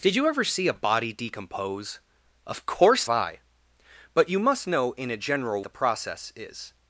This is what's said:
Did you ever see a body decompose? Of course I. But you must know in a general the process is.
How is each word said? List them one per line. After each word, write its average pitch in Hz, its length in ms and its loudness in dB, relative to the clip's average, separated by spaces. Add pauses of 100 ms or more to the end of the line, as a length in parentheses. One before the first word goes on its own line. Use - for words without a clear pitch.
Did 185 140 2
you 277 120 2
ever 294 160 0
see 185 240 0
a 139 60 2
body 113 400 0
decompose? 98 840 -8 (480)
Of - 180 -10
course - 420 6
I. 104 320 -2 (720)
But 165 160 4
you 185 100 0
must 247 300 0
know 135 240 0
in 127 180 -8
a 113 60 -4
general 113 480 -2
the - 60 -12
process - 640 -4
is. - 400 -16 (160)